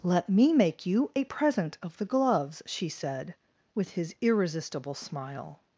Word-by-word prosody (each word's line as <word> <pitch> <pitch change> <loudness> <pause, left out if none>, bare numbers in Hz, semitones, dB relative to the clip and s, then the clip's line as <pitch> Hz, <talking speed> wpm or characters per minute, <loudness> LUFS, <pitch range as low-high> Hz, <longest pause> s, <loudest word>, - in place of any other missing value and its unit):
"Let 180 +1 +2
me 230 +10 +7
make 195 - +4
you 215 +10 +2
a 270 0 +1
present 255 - 0
of 170 -2 -10
the 210 - -3
gloves," 220 - +1
she 180 - -4
said, 140 +2 -7 0.4
with 200 -5 -2
his 175 0 -5
irresistible 165 - 0
smile. 140 -1 -10
180 Hz, 155 wpm, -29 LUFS, 155-230 Hz, 0.4 s, me